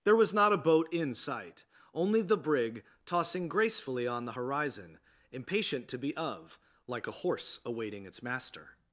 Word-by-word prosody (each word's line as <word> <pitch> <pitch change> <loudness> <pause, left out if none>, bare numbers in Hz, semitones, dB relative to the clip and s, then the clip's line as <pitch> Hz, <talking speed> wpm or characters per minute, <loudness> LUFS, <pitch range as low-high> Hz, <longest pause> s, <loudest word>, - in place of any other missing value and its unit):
There 210 - +8
was 220 -3 +6
not 210 0 +7
a 205 - +5
boat 160 -1 +4
in 160 -6 -1
sight, - - -5 0.3
only 200 +8 +3
the 215 0 +3
brig 115 - 0 0.2
tossing 175 0 +1
gracefully 140 - +1
on 120 0 -3
the 115 - -7
horizon, 125 - -4 0.3
impatient 130 - 0
to 125 - -3
be 140 +3 -4
of, - - -6 0.3
like - - -5
a - - -5
horse - - -2
awaiting 110 -4 -6
its 95 - -12
master. 125 +1 -6
145 Hz, 170 wpm, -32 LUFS, 120-180 Hz, 0.3 s, There